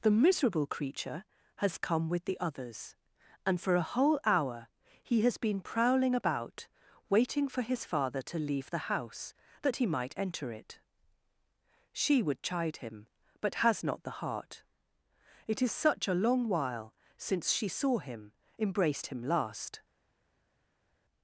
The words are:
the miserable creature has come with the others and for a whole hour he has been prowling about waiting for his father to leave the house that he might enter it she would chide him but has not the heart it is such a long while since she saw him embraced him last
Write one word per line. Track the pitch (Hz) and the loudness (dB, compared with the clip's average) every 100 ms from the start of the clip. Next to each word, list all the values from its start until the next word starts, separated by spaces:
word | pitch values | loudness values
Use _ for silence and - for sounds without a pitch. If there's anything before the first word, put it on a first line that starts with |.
the | 220 | 6
miserable | 214 311 370 240 165 | 6 6 6 2 2
creature | 143 - 139 - 131 143 - _ _ - | -2 -2 -4 -4 -8 -8 -12 _ _ -2
has | 202 - | -2 -2
come | - 165 165 | 0 0 2
with | 175 | -2
the | - 185 | -2 -4
others | 175 143 123 113 - - _ _ - - | -4 -4 -10 -10 -16 -18 _ _ -20 -4
and | 202 180 | 0 0
for | 196 | 2
a | 180 | 2
whole | 165 240 285 302 | 2 2 2 4
hour | 220 185 135 117 117 _ _ _ | 4 2 2 -4 -12 _ _ _
he | - 233 | 0 2
has | 233 - | 2 2
been | 220 196 | -2 -2
prowling | - - 240 262 254 | -4 0 2 4 2
about | 247 180 131 117 - - _ _ - _ | 2 0 -2 -4 -12 -20 _ _ -20 _
waiting | 202 247 294 277 | 4 4 0 -2
for | - | -2
his | 226 254 | -2 -4
father | - 156 135 135 | 0 0 0 -2
to | - 165 | -4 -4
leave | 147 139 - | -2 -2 -2
the | 160 - | -6 -2
house | 190 117 - - _ _ - | -4 -4 -12 -14 _ _ -2
that | 285 - | -2 0
he | 226 | 0
might | 143 127 - | 0 -2 -4
enter | 196 - 131 | -4 -4 -6
it | 107 - - _ _ _ _ _ _ _ _ _ _ _ | -8 -12 -20 _ _ _ _ _ _ _ _ _ _ _
she | - - 277 | -6 2 4
would | 165 131 | 4 -2
chide | - 180 165 - | -4 -2 -2 -4
him | 117 110 107 _ _ _ | -10 -12 -18 _ _ _
but | 208 - - | -4 2 2
has | 165 | 4
not | 156 - | -2 -2
the | - - | -6 -6
heart | 151 113 - - _ _ _ _ _ _ _ - - | -4 -4 -8 -18 _ _ _ _ _ _ _ -14 -6
it | 220 | 0
is | 254 | 0
such | - 311 - - | 2 2 2 0
a | |
long | 180 220 254 233 | 2 2 2 2
while | 170 135 117 110 _ _ _ | 0 0 -4 -8 _ _ _
since | - 185 - | -2 -2 0
she | - 202 | -2 -2
saw | - 277 233 | -2 0 0
him | 135 113 104 _ _ - | -2 -10 -12 _ _ -4
embraced | 208 185 165 143 - | -2 2 2 2 -6
him | 127 | -6
last | 123 165 110 107 - - _ _ _ _ _ _ _ _ _ _ _ _ _ _ | 0 0 0 -6 -12 -14 _ _ _ _ _ _ _ _ _ _ _ _ _ _